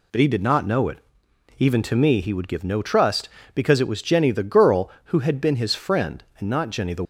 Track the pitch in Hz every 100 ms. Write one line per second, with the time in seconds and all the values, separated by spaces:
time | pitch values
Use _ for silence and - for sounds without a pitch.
0 | _ 113 147 110 107 143 110 120 98 -
1 | _ _ _ _ _ - 135 120 - 113
2 | 151 113 90 95 87 - 90 104 - 220
3 | 127 - - - - - 131 135 127 107
4 | - 165 147 107 101 208 185 95 95 -
5 | - 165 135 135 156 131 110 - - 190
6 | 87 67 - _ 101 135 135 107 90 87